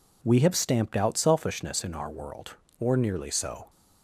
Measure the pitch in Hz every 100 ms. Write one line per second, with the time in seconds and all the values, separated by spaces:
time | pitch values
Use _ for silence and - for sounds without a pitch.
0 | _ _ 117 123 160 185 - 123 107 -
1 | 104 - 160 160 - - 78 - 95 78
2 | 73 78 73 - - - _ _ 117 127
3 | 113 90 71 - 71 - - _ _ _